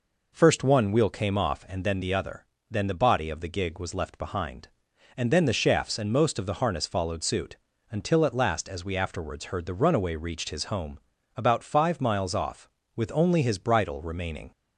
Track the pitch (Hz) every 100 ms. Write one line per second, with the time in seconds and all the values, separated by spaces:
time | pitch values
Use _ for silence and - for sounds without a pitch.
0 | _ _ _ - 165 - 135 139 101 110
1 | 101 - 104 101 82 69 - 92 95 95
2 | 92 95 - - _ _ _ 110 101 90
3 | 123 92 78 76 85 98 87 85 85 92
4 | 82 - 76 104 76 65 - _ _ _
5 | _ - 120 165 147 - 147 92 - -
6 | 104 123 156 - 95 92 123 82 - 95
7 | 82 82 - 104 - - _ _ _ 107
8 | - 165 151 117 120 76 - 90 92 92
9 | 95 - 78 76 - 92 85 90 156 143
10 | 90 80 85 80 - 76 - 101 76 69
11 | _ _ _ - 117 117 - 147 165 170
12 | 127 101 95 98 69 - - _ _ -
13 | 113 151 180 175 123 95 - 117 87 69
14 | 82 87 85 76 52 _ _